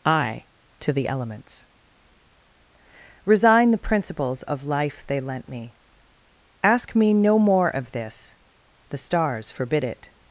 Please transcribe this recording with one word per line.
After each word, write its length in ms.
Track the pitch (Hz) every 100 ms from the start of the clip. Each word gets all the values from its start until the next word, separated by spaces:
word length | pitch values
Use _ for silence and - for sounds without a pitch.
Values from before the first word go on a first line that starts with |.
I 400 | 151 160 120 117 _ _ _ _
to 140 | -
the 140 | 139 123
elements 580 | 135 117 107 - - - _ _ _ _ _ _ _ _ _ _ _ _ - - -
Resign 460 | 190 208 226 226 240
the 60 | 226
principles 640 | - 214 - 156 131 131
of 200 | - 139
life 400 | 143 147 147 - -
they 120 | 139
lent 280 | 131 131 -
me. 280 | 123 117 _ _ _ _ _ _ _ _ _
Ask 320 | 196 240 -
me 180 | 220 214
no 240 | 208 208 214
more 300 | 208 190 175
of 220 | - 123
this! 440 | 120 110 - - - _ _ _ _ _
the 80 | 143
stars 540 | - 170 156 113 -
forbid 320 | - 123 151
it." 280 | 123 - - _ _